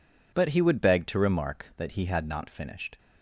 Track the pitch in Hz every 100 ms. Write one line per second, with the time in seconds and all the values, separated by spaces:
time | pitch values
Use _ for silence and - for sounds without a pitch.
0 | _ _ _ - 175 151 170 123 98 92
1 | 85 98 101 87 71 71 - - 78 -
2 | 92 87 78 76 - - 76 - - -
3 | _ _